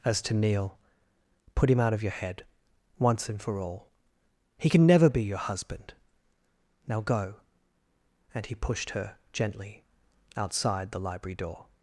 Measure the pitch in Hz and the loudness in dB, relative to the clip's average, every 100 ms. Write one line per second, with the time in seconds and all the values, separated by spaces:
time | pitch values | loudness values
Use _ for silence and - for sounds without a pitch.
0 | 123 107 - 110 107 101 98 - _ _ | 0 -2 -2 0 2 0 -2 -10 _ _
1 | _ _ _ _ _ - 135 123 117 110 | _ _ _ _ _ 0 4 4 2 0
2 | 107 - 92 92 - _ _ _ _ _ | -4 -6 -8 -10 -18 _ _ _ _ _
3 | 123 113 - 104 - 98 90 90 - _ | 2 2 -4 -8 -6 -6 -6 -10 -16 _
4 | _ _ _ _ _ _ 156 165 165 175 | _ _ _ _ _ _ 4 8 8 8
5 | 160 117 104 95 - 95 - - - - | 8 4 -2 -6 -6 -8 -8 -14 -14 -20
6 | _ _ _ _ _ _ _ _ - 110 | _ _ _ _ _ _ _ _ -4 -4
7 | 104 113 95 104 _ _ _ _ _ _ | 0 -2 -2 -10 _ _ _ _ _ _
8 | _ _ _ 117 - 107 - - - 104 | _ _ _ -10 -8 -6 -4 -4 -4 -6
9 | 101 - _ - 110 - 101 104 _ _ | -8 -12 _ -4 -4 -4 -16 -16 _ _
10 | _ _ _ - 101 - 120 95 98 - | _ _ _ -8 -6 -2 -2 -2 -6 -6
11 | 92 90 95 92 87 80 - _ | -8 -8 -10 -8 -8 -10 -18 _